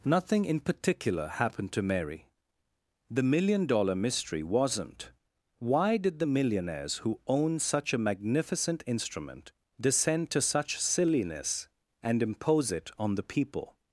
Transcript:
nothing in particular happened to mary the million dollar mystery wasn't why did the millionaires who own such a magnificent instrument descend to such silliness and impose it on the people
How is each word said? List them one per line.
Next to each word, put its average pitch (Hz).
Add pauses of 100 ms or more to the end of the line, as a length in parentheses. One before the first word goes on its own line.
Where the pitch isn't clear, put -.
nothing 185
in 160
particular 95
happened 101
to 107
mary 87 (840)
the 123
million 180
dollar 104
mystery 95
wasn't 107 (480)
why 160
did 185
the 160
millionaires 98
who 110
own 156
such -
a 135
magnificent 113
instrument 76 (260)
descend 156
to 147
such -
silliness 110 (340)
and 117
impose 123
it 82
on 104
the 98
people - (180)